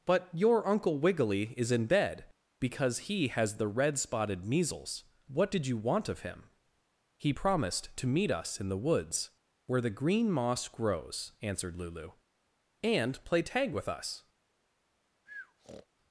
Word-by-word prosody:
"But 180 0 +3
your 220 +5 +5
Uncle 195 -6 +2
Wiggily 115 - +2
is 120 0 0
in 120 -2 +3
bed - - +2 0.3
because 130 - -1
he 195 -9 +2
has 110 -3 0
the 110 - 0
red 135 +7 +2
spotted 100 -6 -2
measles. 155 +8 -1 0.2
What 185 +9 +1
did 185 -9 0
you 125 -2 0
want 125 - 0
of - - -5
him?" - - -11 0.7
"He 145 -2 +1
promised 195 +7 0
to 130 - -3
meet 170 +11 +3
us - - -3
in 95 - -4
the 95 - -1
woods, - - 0 0.4
where 125 0 +2
the 120 - 0
green 190 - +2
moss 125 -5 0
grows," 110 -4 -3
answered 90 -4 -4
Lulu, 85 -2 -10 0.7
"and 205 - +1
play 170 -1 +3
tag 255 +9 0
with - - -4
us. - - -5
130 Hz, 150 wpm, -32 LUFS, 110-180 Hz, 0.7 s, your